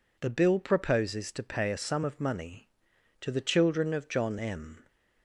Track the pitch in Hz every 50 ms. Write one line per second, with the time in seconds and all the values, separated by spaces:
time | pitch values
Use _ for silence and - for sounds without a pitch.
0 | _ _ _ _ - 131 117 160 170 180 185 190 - - 196 185 - - 131 113
1 | 110 101 101 107 107 - - - 117 _ - 120 104 101 104 98 - - 151 151
2 | 156 143 135 _ 143 135 120 90 80 85 90 98 _ _ _ _ _ _ _ _
3 | _ _ _ _ - 139 127 131 131 - - 170 170 165 156 160 160 156 160 151
4 | 139 _ - 131 113 113 107 101 113 110 98 80 78 80 80 - _ _ _ _
5 | _ _ _ _